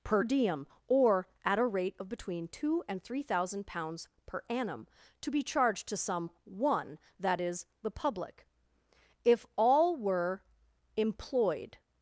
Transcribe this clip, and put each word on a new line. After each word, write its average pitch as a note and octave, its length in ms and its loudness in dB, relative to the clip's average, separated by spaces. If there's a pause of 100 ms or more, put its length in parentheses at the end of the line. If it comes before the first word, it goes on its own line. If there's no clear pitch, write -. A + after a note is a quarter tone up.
per G#3+ 200 2
diem, G#3+ 420 0 (220)
or A#3 400 4 (180)
at G3 140 2
a A#3+ 60 4
rate F#3+ 340 -2
of F#3+ 100 -12
between F3 380 -6
two D#4 400 -4
and F#3+ 160 -8
three C4+ 180 -6
thousand G3 460 -4
pounds E3 420 -8 (180)
per - 220 -8
annum, G#3+ 400 -6 (320)
to - 100 -6
be C#4+ 120 0
charged A#3+ 460 0
to G3+ 100 -6
some E3+ 320 -4 (140)
one, F#3 540 -2 (200)
that F3+ 220 -2
is, F3 260 -6 (160)
the A3 80 -4
public. - 560 -6 (760)
If A#3 200 6 (120)
all D4 400 6
were F#3+ 480 0 (520)
employed G#3+ 800 0 (240)